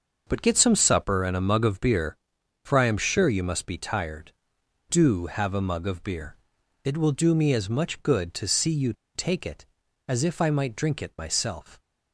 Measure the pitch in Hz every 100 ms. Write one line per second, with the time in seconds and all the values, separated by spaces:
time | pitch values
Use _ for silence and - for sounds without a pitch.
0 | _ _ _ - 226 226 247 214 - 90
1 | - 98 92 92 95 107 113 98 127 98
2 | 78 - _ _ _ _ - 135 123 104
3 | - - 175 98 90 87 - 87 - 107
4 | 82 78 - _ _ _ _ _ _ 170
5 | 156 92 87 - 101 98 95 85 95 90
6 | - 85 78 - _ _ _ _ 139 151
7 | 156 139 165 160 151 123 95 120 170 -
8 | - 113 87 - 104 - 160 156 127 104
9 | _ - - 185 - 73 - _ _ _
10 | - 123 165 - 165 147 139 104 156 143
11 | 87 - 80 - 117 82 - - _ _
12 | _